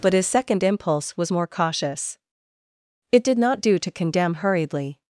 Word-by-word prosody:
But 190 -1 +3
his 185 0 +4
second 245 -6 +1
impulse 175 -7 -1
was 175 +2 -2
more 175 -2 0
cautious. 160 -4 -3 0.9
It 245 -1 +6
did 260 -2 +2
not 245 +3 +2
do 210 -5 +3
to 185 - -4
condemn 175 0 -1
hurriedly. 155 -6 -2
180 Hz, 165 wpm, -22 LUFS, 160-205 Hz, 0.9 s, It